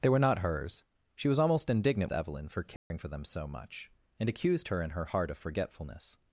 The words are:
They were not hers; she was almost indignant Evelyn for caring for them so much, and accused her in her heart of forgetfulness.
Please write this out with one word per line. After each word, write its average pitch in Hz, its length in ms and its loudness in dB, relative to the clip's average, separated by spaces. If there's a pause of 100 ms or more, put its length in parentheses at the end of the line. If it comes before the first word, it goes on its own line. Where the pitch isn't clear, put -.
They 135 80 6
were 131 100 6
not 135 200 4
hers; 78 440 -2 (320)
she - 120 -2
was 139 100 6
almost 160 320 2
indignant 110 420 2
Evelyn 76 380 -4
for - 120 -4
caring - 380 -10
for - 80 -10
them 73 180 -6
so 78 220 -6
much, - 440 -12 (280)
and 113 100 2
accused 175 380 0
her 90 160 0
in 80 80 -2
her 82 140 -4
heart 87 260 0
of 73 80 -6
forgetfulness. - 800 -6 (140)